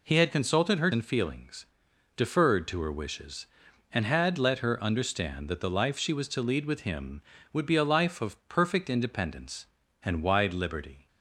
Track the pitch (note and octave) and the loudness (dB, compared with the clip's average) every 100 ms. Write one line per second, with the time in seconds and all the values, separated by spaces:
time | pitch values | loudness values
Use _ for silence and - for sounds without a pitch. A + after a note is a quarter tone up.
0 | - D#3 E3+ D3+ B2+ D#3 F3 F#3 F3 A#2 | 4 4 4 2 4 2 4 2 2 0
1 | - B2 E2 B1+ B1 - - _ _ _ | 0 0 0 -4 -16 -20 -20 _ _ _
2 | _ - B2 F3 D#3 G2 D#2+ F2+ D#2 D2 | _ -4 0 4 4 4 0 -4 -4 -4
3 | C#2+ - D2 - - _ - _ _ A#2+ | -6 -8 -12 -14 -16 _ -20 _ _ -4
4 | A2 D#3 F3 F3+ B2+ C3 A#2+ A#2 G#2+ A2 | 0 0 0 2 0 0 -2 -2 0 0
5 | B2+ - E2 C#2 D2 F2 F#2+ F#2+ B2+ C#3 | -2 -4 -6 -6 -6 -4 -2 0 0 -2
6 | - C#3+ C3+ - A#2+ C#3 D3 D3+ G#2+ D2+ | -4 -4 -4 -4 -2 -2 -2 -4 -4 -6
7 | C2+ C#2+ _ - - D#3 D3+ D#3+ D3 D#3 | -8 -12 _ -20 -6 -6 2 2 4 2
8 | F3 - A2 - _ - F3 F#3+ - B2 | 2 -2 -6 -6 _ 2 2 2 0 0
9 | A#2+ - F2 D2 B1+ - - _ _ _ | 0 -2 -4 -4 -12 -14 -16 _ _ _
10 | G#2 E2 E2+ G2 G2+ F2+ F2 D#2+ C2+ C2+ | -4 0 4 4 2 0 -4 -6 -10 -20
11 | _ _ | _ _